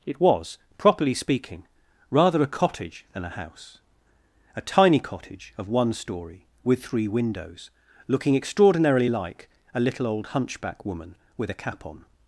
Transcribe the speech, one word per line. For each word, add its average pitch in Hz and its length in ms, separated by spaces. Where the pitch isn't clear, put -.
It 143 140
was, 127 380
properly 160 360
speaking, 117 540
rather 165 320
a 143 60
cottage - 640
than 92 100
a 87 60
house - 500
a 107 60
tiny 185 380
cottage - 580
of 98 120
one 120 240
story, 87 520
with 123 200
three 110 240
windows, 98 640
looking 139 280
extraordinarily 151 760
like 101 420
a 123 60
little 127 260
old 107 200
hunchback - 580
woman 87 300
with 110 140
a 92 40
cap - 300
on. 78 200